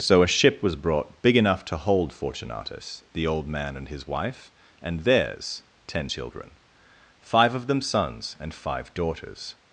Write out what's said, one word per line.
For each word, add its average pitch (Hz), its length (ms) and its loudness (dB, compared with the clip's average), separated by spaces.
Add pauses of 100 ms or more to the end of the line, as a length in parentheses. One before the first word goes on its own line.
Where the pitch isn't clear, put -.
So 92 220 8
a 90 40 6
ship - 360 4
was 90 120 0
brought 76 460 -2
big 120 160 6
enough 98 280 4
to 87 120 -6
hold 90 340 2
Fortunatus, - 920 -10 (100)
the 82 140 0
old 78 200 -2
man 71 300 -6
and 67 100 -12
his 69 200 -12
wife, 78 440 -6 (300)
and 82 220 -6
theirs 98 580 0 (240)
ten 73 240 -4
children - 440 -10 (720)
five 117 320 4
of 123 140 -6
them 139 140 0
sons 71 580 -4
and 78 160 -10
five 64 400 -8
daughters. - 640 -6 (160)